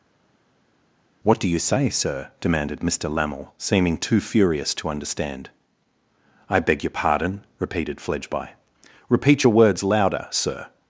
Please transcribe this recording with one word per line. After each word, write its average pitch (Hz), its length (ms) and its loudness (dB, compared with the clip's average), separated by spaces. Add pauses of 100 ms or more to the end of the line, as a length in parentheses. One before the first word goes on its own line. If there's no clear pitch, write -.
(1200)
'What 107 160 4
do - 80 -2
you 82 140 2
say, 120 280 0
sir?' 69 400 -4 (120)
demanded 76 420 -2
Mister 85 260 -4
Lammle, 76 480 -6
seeming 90 400 2
too 110 220 0
furious 85 560 0
to - 140 -8
understand. 71 640 -8 (1000)
'I 95 120 2
beg 78 220 0
your 80 80 -2
pardon,' 85 520 -2 (180)
repeated 76 400 -6
Fledgeby. 71 480 -6 (600)
'Repeat 135 360 4
your 120 100 6
words 104 300 6
louder, 98 480 0
sir. - 400 -6 (180)